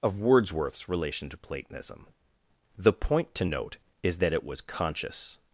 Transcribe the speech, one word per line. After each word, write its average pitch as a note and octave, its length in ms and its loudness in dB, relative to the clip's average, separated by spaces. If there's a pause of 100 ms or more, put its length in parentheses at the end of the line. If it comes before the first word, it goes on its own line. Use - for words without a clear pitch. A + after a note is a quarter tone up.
Of G2+ 160 0
Wordsworth's G2 680 2
relation D#2+ 400 -4
to - 80 -12
Platonism - 680 -12 (720)
the G2+ 160 6
point - 420 0
to F#2+ 100 0
note C#2 340 -4 (240)
is F2 160 0
that F2 140 4
it E2 120 0
was C#2 180 -8
conscious. - 760 -6 (160)